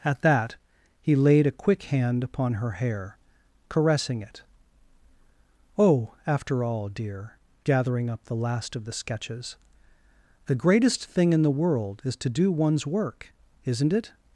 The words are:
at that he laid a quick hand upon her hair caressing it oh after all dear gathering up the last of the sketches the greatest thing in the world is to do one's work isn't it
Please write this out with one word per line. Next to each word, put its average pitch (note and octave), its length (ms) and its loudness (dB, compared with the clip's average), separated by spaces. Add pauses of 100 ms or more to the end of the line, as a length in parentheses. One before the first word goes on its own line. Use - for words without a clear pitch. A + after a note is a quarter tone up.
at C#3+ 180 -2
that B2 340 2 (460)
he D3+ 140 2
laid D3 320 6
a C3+ 40 2
quick - 320 -2
hand B2 400 0
upon B2+ 320 -2
her A2+ 160 -4
hair G2+ 460 -6 (520)
caressing D3+ 520 0
it - 200 -18 (1400)
oh D3+ 380 2 (100)
after C#3 380 -2
all A2 260 -4
dear G2+ 480 -10 (260)
gathering B2 460 0
up A#2 160 -10
the A#2+ 100 -6
last A#2 400 -4
of A2 100 -8
the A2+ 80 -10
sketches - 640 -10 (920)
the C#3 80 2
greatest G#3 500 2
thing F3 280 2
in D#3+ 100 4
the D3+ 80 4
world C3+ 520 -2
is C3 120 -4
to - 160 -4
do F3 200 2
one's D#3 360 0
work E3 440 -6 (320)
isn't C3 300 0
it A3+ 180 -2 (240)